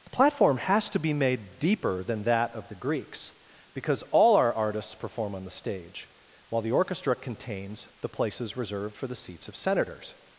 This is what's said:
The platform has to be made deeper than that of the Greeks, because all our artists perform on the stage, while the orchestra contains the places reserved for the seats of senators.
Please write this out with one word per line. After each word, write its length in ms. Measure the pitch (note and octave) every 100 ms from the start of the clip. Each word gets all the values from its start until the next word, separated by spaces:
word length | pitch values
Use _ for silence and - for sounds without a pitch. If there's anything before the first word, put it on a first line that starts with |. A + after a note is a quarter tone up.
The 40 | -
platform 480 | - C#4 - F#3 C3
has 320 | - G#3 -
to 100 | F3+
be 140 | D#3
made 460 | D3 C3+ B2+ G2 -
deeper 440 | D3 G#3+ A2 F#2
than 200 | F#2+ A2
that 300 | G#2 A#2 A#2
of 140 | A2+ -
the 80 |
Greeks, 580 | F#2+ B2+ D#3 G#2 - - - - - -
because 300 | - - B2+ -
all 240 | D#3+ A3+
our 180 | G3 B2
artists 420 | A2+ G#2+ G#2 G#2
perform 400 | - A2+ - G#2
on 80 | G2
the 80 | F#2
stage, 580 | - B2 G2 F2 - - - - - -
while 120 | A#2
the 100 | A2
orchestra 440 | C3+ F#3 F#3 -
contains 720 | B2 - A2+ - G2 G2 G#2+ - -
the 80 | B2
places 480 | - A2+ - A#2 -
reserved 400 | G#2+ G2+ G#2
for 120 | - B2+
the 80 |
seats 320 | A#2+ - F2 -
of 80 |
senators. 600 | - F#3+ G3 A2+ D2+ - - -